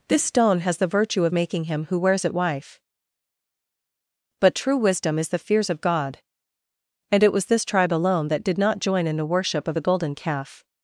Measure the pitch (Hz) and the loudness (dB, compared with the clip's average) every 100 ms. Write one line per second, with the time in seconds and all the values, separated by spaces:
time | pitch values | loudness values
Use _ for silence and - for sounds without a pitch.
0 | - 302 - 240 226 180 180 175 180 202 | 0 0 2 2 4 2 0 -2 0 0
1 | 220 190 170 175 170 175 160 156 156 180 | 0 0 0 0 -2 -4 -4 -6 -2 0
2 | 185 190 170 180 180 139 - - _ _ | 0 0 -2 -2 -2 -4 -10 -20 _ _
3 | _ _ _ _ _ _ _ _ _ _ | _ _ _ _ _ _ _ _ _ _
4 | _ _ _ _ 190 - 269 277 214 185 | _ _ _ _ 2 2 -2 2 0 0
5 | 165 156 160 175 - 214 202 165 180 165 | -2 -2 -2 -6 0 0 0 -2 -2 -2
6 | 139 135 _ _ _ _ _ _ _ _ | -4 -10 _ _ _ _ _ _ _ _
7 | _ 202 208 196 - 226 - 196 180 165 | _ 4 4 2 0 -2 0 0 2 2
8 | 180 180 151 151 - 175 202 220 202 190 | 0 0 0 -2 -2 0 0 0 -2 0
9 | 160 156 151 180 185 160 165 156 165 180 | -2 -2 -2 -2 -2 -4 -2 -2 0 0
10 | 160 143 170 143 135 - _ _ | -2 -6 -6 -6 -8 -18 _ _